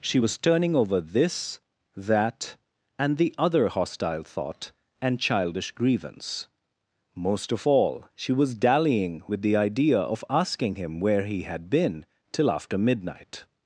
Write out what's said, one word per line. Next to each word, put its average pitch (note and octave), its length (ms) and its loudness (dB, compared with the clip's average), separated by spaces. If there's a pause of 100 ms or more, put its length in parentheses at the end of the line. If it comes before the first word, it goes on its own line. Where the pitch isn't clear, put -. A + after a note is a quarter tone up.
She - 180 0
was A#2 200 2
turning E3+ 380 2
over G2 240 2
this, G2+ 600 -2 (360)
that, G#2+ 600 0 (420)
and C#3+ 200 0
the E3 200 2
other D#3 300 2
hostile E2+ 560 -2
thought - 480 -8 (300)
and B2+ 180 -2
childish F#2 520 -2
grievance - 760 -4 (720)
most F#2 320 -2
of A#2 160 -2
all A2+ 380 2 (100)
she - 160 -6
was C3 240 2
dallying A#2+ 720 2
with G2+ 140 -4
the G#2 160 2
idea A2 420 2
of G2 300 -2
asking C3+ 460 -2
him E2 260 -6
where G2+ 240 2
he G2+ 180 -6
had E2+ 280 -10
been A#2 340 0 (260)
till D3 200 0
after D#2 260 -4
midnight. G2+ 720 -4 (180)